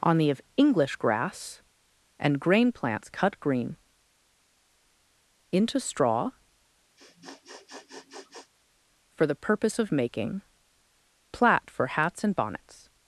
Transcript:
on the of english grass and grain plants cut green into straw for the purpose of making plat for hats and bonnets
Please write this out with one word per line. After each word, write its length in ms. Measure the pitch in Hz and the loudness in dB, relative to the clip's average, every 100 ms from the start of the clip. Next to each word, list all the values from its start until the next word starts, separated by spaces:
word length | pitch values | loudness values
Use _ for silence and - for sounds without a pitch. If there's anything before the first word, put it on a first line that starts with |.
on 140 | 170 165 | 4 4
the 140 | 151 | 2
of 100 | 135 _ - | 0 _ 2
english 380 | 294 196 139 | 4 4 0
grass 680 | - 123 107 160 - - - _ _ _ _ _ - | 0 0 0 -2 -8 -16 -18 _ _ _ _ _ -4
and 220 | 147 139 | -2 0
grain 320 | 165 202 240 | 2 4 2
plants 360 | - 127 107 - | 0 -4 -4 -6
cut 320 | - 196 - | -2 -2 0
green 380 | 147 127 120 156 _ _ _ _ _ _ _ _ _ _ _ _ _ _ _ _ _ | -2 -2 -4 -12 _ _ _ _ _ _ _ _ _ _ _ _ _ _ _ _ _
into 280 | 180 226 269 | 0 0 -2
straw 520 | - - 127 113 214 _ _ _ _ _ _ _ - _ - - - - _ - _ 269 - 277 - - - _ _ _ _ _ _ | -6 0 0 2 -4 _ _ _ _ _ _ _ -20 _ -20 -20 -20 -20 _ -20 _ -20 -20 -20 -20 -20 -20 _ _ _ _ _ _
for 140 | - 151 | 0 0
the 80 | |
purpose 460 | 147 - 214 220 - | 0 -2 0 0 -2
of 100 | 214 | 0
making 520 | 147 120 - 104 190 _ _ _ _ _ _ _ _ _ | 0 0 -4 -6 -8 _ _ _ _ _ _ _ _ _
plat 360 | - 240 185 - | 2 4 4 -2
for 200 | - 127 | -4 -2
hats 340 | - 160 - | 0 -2 -2
and 140 | 214 185 | -2 -2
bonnets 540 | 107 - _ - - _ | -4 -8 _ -20 -20 _